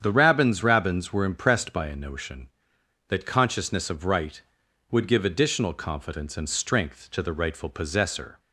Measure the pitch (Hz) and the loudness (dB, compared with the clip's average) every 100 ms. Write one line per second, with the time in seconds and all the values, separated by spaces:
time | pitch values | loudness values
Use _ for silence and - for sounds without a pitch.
0 | 104 110 156 147 131 95 113 113 92 90 | 2 6 6 6 2 2 4 4 4 -2
1 | 87 101 98 90 135 117 - 90 78 71 | -2 -2 -2 2 2 2 0 -6 -6 -6
2 | 69 69 - 67 65 _ _ _ _ _ | -10 -10 -12 -14 -16 _ _ _ _ _
3 | _ 95 - 131 123 - 87 95 - 80 | _ -6 0 2 2 0 -4 -6 -6 -4
4 | 92 92 78 - _ _ _ _ _ 120 | 0 0 -2 -10 _ _ _ _ _ 0
5 | 113 117 95 85 147 - 101 76 - 76 | 4 2 2 0 0 0 -2 -4 -6 -6
6 | - 78 73 - 76 - - 123 78 - | -8 -8 -8 -8 -4 -4 0 0 0 -10
7 | - - 90 80 82 - 76 - 78 95 | -8 -6 -4 -2 -2 -4 -10 -6 -2 0
8 | 92 - 62 - _ | 0 -2 -12 -18 _